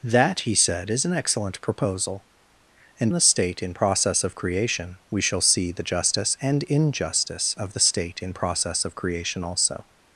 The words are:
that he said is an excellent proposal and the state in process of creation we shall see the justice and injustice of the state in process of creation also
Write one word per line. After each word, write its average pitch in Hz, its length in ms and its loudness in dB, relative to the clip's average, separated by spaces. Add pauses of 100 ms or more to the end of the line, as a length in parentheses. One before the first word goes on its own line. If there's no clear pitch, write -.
that 120 380 4
he 107 140 -2
said 90 340 2
is 117 160 0
an 175 80 0
excellent 104 480 -2
proposal 95 640 -2 (760)
and 113 140 2
the 170 80 0
state 90 400 2
in 90 120 -4
process 98 500 2
of 92 120 -2
creation 90 640 -2 (140)
we 101 100 0
shall 92 200 0
see 87 300 2
the 87 120 -8
justice - 580 0
and 139 240 2
injustice 139 920 0
of 101 180 -6
the - 60 -8
state - 420 0
in 92 120 -6
process 87 520 -2
of 82 100 -6
creation 87 480 -4
also - 420 -2 (300)